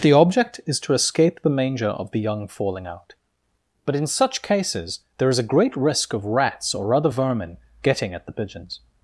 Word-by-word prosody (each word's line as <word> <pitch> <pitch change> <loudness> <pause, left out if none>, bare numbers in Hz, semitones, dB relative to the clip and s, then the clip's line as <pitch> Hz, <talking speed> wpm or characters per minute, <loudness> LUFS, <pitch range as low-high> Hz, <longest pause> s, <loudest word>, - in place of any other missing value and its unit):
The 150 -2 +7
object 180 - +5
is 145 -4 0
to 145 - 0
escape 160 +6 +3
the 160 - +3
manger 130 -5 0
of - - -6
the 110 - -1
young 105 -1 -4
falling 95 -3 -6
out; 85 0 -14 0.7
but 145 - -2
in 145 +2 0
such 265 - +1
cases, 185 - -2 0.2
there 130 - +3
is 130 -1 +2
a - - +1
great 150 - +2
risk 140 -1 +1
of 110 -3 -3
rats 120 +7 0
or 105 +5 -1
other 160 +2 +4
vermin 125 - -2 0.2
getting - - 0
at - - -11
the - - -14
pigeons. - - -9
130 Hz, 200 wpm, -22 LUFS, 105-155 Hz, 0.7 s, The